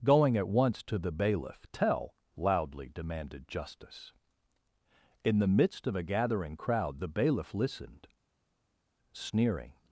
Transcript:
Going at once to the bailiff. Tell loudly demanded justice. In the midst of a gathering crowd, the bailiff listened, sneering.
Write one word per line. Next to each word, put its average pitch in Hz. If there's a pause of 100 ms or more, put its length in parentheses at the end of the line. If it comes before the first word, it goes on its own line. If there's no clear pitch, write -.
Going 135
at 98
once 117
to -
the 87
bailiff. 82
Tell 65 (220)
loudly 76
demanded 78
justice. - (1120)
In 107
the 101
midst 123
of 98
a 87
gathering 98
crowd, 80
the 87
bailiff 107
listened, - (1040)
sneering. 90 (180)